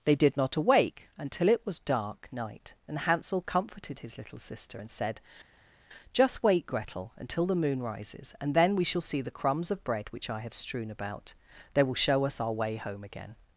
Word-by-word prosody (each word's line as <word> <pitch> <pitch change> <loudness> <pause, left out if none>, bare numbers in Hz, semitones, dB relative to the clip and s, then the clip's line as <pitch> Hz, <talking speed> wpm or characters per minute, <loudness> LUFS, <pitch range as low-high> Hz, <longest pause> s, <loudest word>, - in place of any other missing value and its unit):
They 150 - +5
did 145 0 +4
not 135 -1 +1
awake 155 - +3
until 160 +6 0
it 230 +2 +5
was 200 -6 -1
dark 110 -7 -3
night, 115 -4 -9
and 150 - -6
Hansel 175 +3 +1
comforted 180 +3 -4
his - - -7
little - - -14
sister - - -1
and - - -13
said: - - -1 0.9
'Just 260 0 +5
wait, 190 -7 +4
Gretel, 105 0 -7
until 170 +8 -1
the 190 - 0
moon 145 -7 0
rises, 110 +3 -2
and 145 0 -3
then 170 +4 +5
we 180 -3 +1
shall 175 0 +1
see 150 -2 +5
the 130 - -6
crumbs 155 +5 0
of 200 -1 -4
bread 115 -4 -4
which - - -6
I 110 -1 -5
have 115 0 -10
strewn 115 -4 0
about, 105 -1 -8 0.4
they 140 - +6
will 130 -2 -3
show 140 -1 +4
us 140 -2 +4
our 115 -1 -2
way 110 0 -3
home 100 -2 -9
again. 105 +2 -14
140 Hz, 205 wpm, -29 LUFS, 110-170 Hz, 0.9 s, they